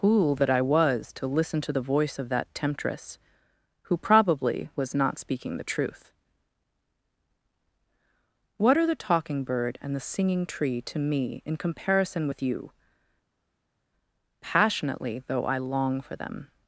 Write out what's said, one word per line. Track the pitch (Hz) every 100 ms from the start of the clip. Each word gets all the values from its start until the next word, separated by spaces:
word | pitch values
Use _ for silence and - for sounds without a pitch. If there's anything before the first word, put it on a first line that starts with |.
Fool | 202 220 156
that | 143 135
I | 127
was | 131 156 156 123 -
to | - 135
listen | 143 160 156
to | 147
the | 139 131
voice | 143 151 -
of | 120
that | 127 -
temptress, | - 147 143 - 110 - - _ _ _ _ _ _
who | _ 175
probably | - 220 196 147 123 - -
was | - 131
not | 143 139 -
speaking | - 131 - 85
the |
truth. | - - 139 - - _ _ _ _ _ _ _ _ _ _ _ _ _ _ _ _ _ _ _ _ _ _ _ _
What | _ 220 302
are | 330
the |
Talking | 311 - 165 - 143
Bird | 131 127 120 -
and | 143
the | 139
Singing | - - 190 185
Tree | 175 - 143 120
to | - 151
me | 147 143 127 -
in | - 160
comparison | 170 160 - 190 190 170 147
with | 135
you, | 131 101 - _ _ _ _ _ _ _ _ _ _ _ _ _ _ _ _ _
passionately | - 170 214 - 143 - 127 117
though | - 135
I | - 131
long | 131 135 135 131
for | -
them!" | - - - 143 _